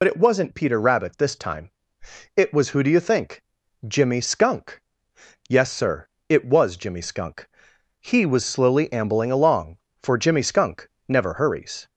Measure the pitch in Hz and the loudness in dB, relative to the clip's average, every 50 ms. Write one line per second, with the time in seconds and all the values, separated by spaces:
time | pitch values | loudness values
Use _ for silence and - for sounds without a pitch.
0 | 180 - - 165 196 240 220 196 170 - - - 156 135 123 107 107 127 127 110 | 0 0 2 4 2 2 4 2 -2 -4 -4 -4 -2 0 0 2 2 2 2 2
1 | 92 90 _ - 147 139 - _ - 90 78 78 82 95 _ _ _ _ _ _ | -2 -6 _ -2 -2 -2 -2 _ -8 -8 -8 -8 -12 -18 _ _ _ _ _ _
2 | - - - - - _ _ - 185 - 151 147 131 - - 143 135 139 160 175 | -20 -20 -20 -20 -20 _ _ 0 0 2 2 0 0 0 0 0 0 2 2 2
3 | 170 - 220 185 - - - - _ _ _ _ _ _ _ _ - 110 - 143 | 2 2 -2 -2 -2 -8 -16 -20 _ _ _ _ _ _ _ _ -14 -6 0 0
4 | 139 123 123 123 120 - - _ 214 254 220 - _ - - _ _ _ _ _ | 2 2 0 -4 -4 -6 0 _ 2 2 2 -4 _ -16 -20 _ _ _ _ _
5 | _ _ _ _ - - _ _ _ _ 123 127 131 - - - 123 95 78 78 | _ _ _ _ -20 -20 _ _ _ _ 2 2 2 2 -2 -4 -4 -4 -4 -6
6 | - _ _ _ _ _ 160 143 113 123 131 160 135 95 87 87 - 104 90 87 | -10 _ _ _ _ _ 0 0 2 2 2 2 2 2 -2 -8 -10 -10 -8 -8
7 | 85 - - - 90 78 - - - _ _ _ _ _ _ _ _ _ _ _ | -12 -10 -8 -8 -8 -8 -10 -16 -20 _ _ _ _ _ _ _ _ _ _ _
8 | _ - - 247 202 156 127 123 - - - - 127 127 127 147 156 - - 117 | _ 0 0 2 2 2 0 0 0 -2 -2 2 2 4 4 2 0 0 -4 -4
9 | 107 101 110 110 117 120 131 139 151 165 139 95 78 78 90 _ _ _ _ _ | -2 0 0 0 0 0 0 2 4 4 2 2 -2 -8 -16 _ _ _ _ _
10 | - - 127 113 - 165 165 147 120 - - 202 180 98 82 - - _ _ _ | -2 -2 -2 2 2 0 0 0 -2 0 0 0 0 0 -6 -12 -20 _ _ _
11 | _ - 131 131 95 90 - - 147 143 - - - - - - - _ _ | _ 0 0 0 0 0 -4 -2 -2 -2 -2 -4 -8 -14 -16 -16 -18 _ _